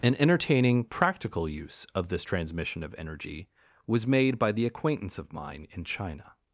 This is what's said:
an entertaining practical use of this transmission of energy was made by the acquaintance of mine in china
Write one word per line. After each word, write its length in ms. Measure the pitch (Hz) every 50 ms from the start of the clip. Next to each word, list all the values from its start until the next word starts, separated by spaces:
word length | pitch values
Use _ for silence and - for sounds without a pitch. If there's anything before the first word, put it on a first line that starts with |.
| -
an 120 | 120 131
entertaining 680 | - 143 160 180 170 - - 147 127 123 123 123 123 117
practical 600 | _ - - 180 180 190 - - - - 85 82
use 380 | 78 76 76 78 76 - - - - _
of 160 | 98 90 87
this 140 | 90 85
transmission 600 | - - 98 90 82 80 82 85 80 - - 87
of 140 | 80 76 - -
energy 520 | 80 80 78 71 - - 76 76 90 _ _ _ _ _ _ _ _
was 200 | - 113 117 110
made 320 | 123 135 131 131 131 127 113
by 120 | 117 107
the 140 | 104 113 117
acquaintance 540 | 120 117 - - 156 151 - 101 92 - -
of 160 | 73 - 82
mine 340 | 80 73 73 73 73 78 _
in 120 | - 90 85
china 520 | - - - 104 87 76 73 - - _ _ _ _